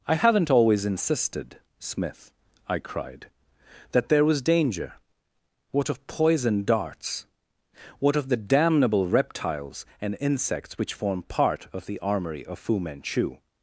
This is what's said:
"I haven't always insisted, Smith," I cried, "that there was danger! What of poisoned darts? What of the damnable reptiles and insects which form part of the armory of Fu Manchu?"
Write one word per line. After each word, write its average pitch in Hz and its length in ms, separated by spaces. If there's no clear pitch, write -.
"I 156 80
haven't 208 340
always 113 360
insisted, 95 720
Smith," - 520
I 87 120
cried, 65 480
"that 123 180
there 151 160
was 151 160
danger! 127 520
What 139 180
of - 180
poisoned 127 580
darts? 101 600
What 143 160
of 135 140
the 127 80
damnable 120 720
reptiles 80 760
and 104 180
insects 131 580
which - 160
form 95 300
part - 480
of 92 140
the 104 140
armory 87 460
of 87 140
Fu 107 220
Manchu?" 82 580